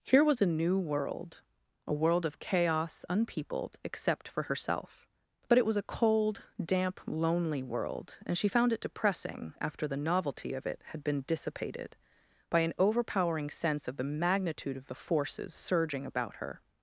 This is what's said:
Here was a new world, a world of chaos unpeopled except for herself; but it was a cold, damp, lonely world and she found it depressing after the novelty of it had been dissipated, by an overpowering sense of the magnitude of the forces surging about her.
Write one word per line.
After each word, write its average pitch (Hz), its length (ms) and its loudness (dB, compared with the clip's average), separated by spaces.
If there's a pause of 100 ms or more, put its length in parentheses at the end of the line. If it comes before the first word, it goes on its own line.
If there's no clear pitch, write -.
Here 277 200 8
was 302 180 4
a 190 60 6
new 170 320 2
world, 147 600 -4 (460)
a - 60 0
world 165 320 2
of 151 140 -4
chaos 170 680 0
unpeopled - 760 -2
except - 440 -2
for - 160 -2
herself; - 640 -4 (400)
but 240 120 8
it 240 60 4
was 214 120 2
a - 180 -4
cold, 220 460 2 (220)
damp, 185 420 0
lonely 160 560 0
world 113 640 -4
and 180 100 0
she 208 120 0
found 240 260 2
it 226 80 -2
depressing - 800 -4
after 151 300 -4
the 139 80 -2
novelty 151 560 -2
of 131 120 -6
it - 160 -4 (120)
had 147 100 -8
been 143 200 -2
dissipated, - 760 -6 (520)
by 170 120 4
an 165 180 0
overpowering 185 720 0
sense 151 400 -2
of 139 80 -8
the 139 80 -2
magnitude 156 720 -2
of 131 100 -12
the 143 80 -8
forces - 580 -2
surging 156 520 -2
about 123 300 -4
her. - 260 -8 (220)